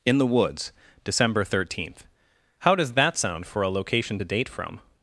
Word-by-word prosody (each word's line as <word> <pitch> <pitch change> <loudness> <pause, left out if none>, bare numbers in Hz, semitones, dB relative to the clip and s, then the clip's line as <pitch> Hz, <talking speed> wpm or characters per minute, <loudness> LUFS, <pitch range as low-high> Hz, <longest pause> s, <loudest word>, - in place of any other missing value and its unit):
In 125 +2 +4
the 135 - +4
Woods, 125 -1 +1 0.3
December 115 -4 +2
thirteenth. 95 -4 -4 0.5
How 180 +2 +5
does 160 -10 -1
that 145 +6 +4
sound 85 +1 -2
for 105 - -3
a 95 - 0
location 100 +3 -1
to 100 - -5
date - - -2
from? - - -10
115 Hz, 180 wpm, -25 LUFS, 95-130 Hz, 0.5 s, How